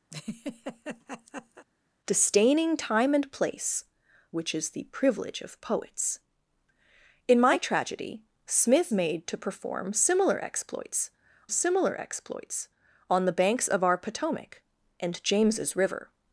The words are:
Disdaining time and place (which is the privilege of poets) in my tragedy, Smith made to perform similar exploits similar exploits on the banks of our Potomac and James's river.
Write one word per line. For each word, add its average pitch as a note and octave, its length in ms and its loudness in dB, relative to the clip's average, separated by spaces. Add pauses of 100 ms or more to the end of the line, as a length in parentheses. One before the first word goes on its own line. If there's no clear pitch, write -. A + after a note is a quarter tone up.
(2000)
Disdaining D4 680 4
time B3+ 380 2
and C#4+ 180 0
place - 540 -4 (460)
(which E3 240 -4
is D#3 160 -4
the - 220 -8
privilege - 480 0
of - 200 -16
poets) - 600 -6 (1040)
in A#3+ 140 8
my B3+ 180 6
tragedy, - 640 -4 (240)
Smith D4 460 4
made E3+ 360 0
to - 100 -6
perform - 560 -8
similar F#4 500 2
exploits - 680 -8 (380)
similar F4 520 0
exploits - 680 -10 (420)
on F#3 140 4
the F3 100 2
banks F#3+ 320 2
of F#3 160 0
our F3+ 140 4
Potomac - 680 -6 (380)
and F3 240 -6
James's G#3+ 500 2
river. F#3+ 380 -2 (200)